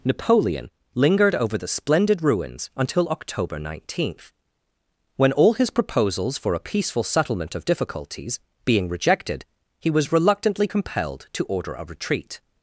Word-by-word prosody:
Napoleon 130 - +2 0.2
lingered 195 +10 +5
over 110 -2 -1
the 90 - -9
splendid 175 - +2
ruins 65 - -1
until 150 +7 +1
October 95 - -5
nineteenth, 75 +1 -6 0.8
when 135 0 +5
all 150 +11 +6
his 250 +1 +2
proposals 130 - 0
for - - -1
a - - -3
peaceful 200 - -2
settlement 95 - -1
of - - -7
difficulties 75 -1 -3 0.3
being 105 -8 +3
rejected, 85 0 0 0.3
he 165 - 0
was 155 -2 +1
reluctantly 205 +4 +3
compelled 135 - -4
to - - -1
order 95 -3 -4
a - - -9
retreat. - - -5
135 Hz, 140 wpm, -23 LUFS, -, 0.8 s, all